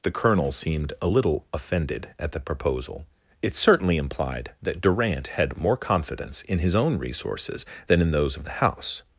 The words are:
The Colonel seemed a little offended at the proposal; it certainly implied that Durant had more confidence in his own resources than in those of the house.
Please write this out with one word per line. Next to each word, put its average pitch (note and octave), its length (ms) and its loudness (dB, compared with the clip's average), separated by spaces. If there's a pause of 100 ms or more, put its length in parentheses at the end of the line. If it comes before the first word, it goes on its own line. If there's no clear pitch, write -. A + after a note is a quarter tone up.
The - 80 0
Colonel F#2 400 2
seemed D2+ 500 -2
a F2+ 60 0
little F#2 480 2
offended - 640 -2
at D2+ 140 -4
the - 80 -8
proposal; - 680 -4 (360)
it - 140 -2
certainly F#2 420 6
implied C2+ 540 -4 (100)
that G2 200 -4
Durant F#2 480 0
had - 280 -2
more G#2 200 2
confidence - 680 -2
in F#2 160 0
his F2+ 160 2
own B2+ 220 2
resources - 680 -4 (220)
than E2+ 140 -2
in E2 100 2
those D2 260 0
of C#2+ 80 -10
the D2 160 -10
house. - 440 -4 (160)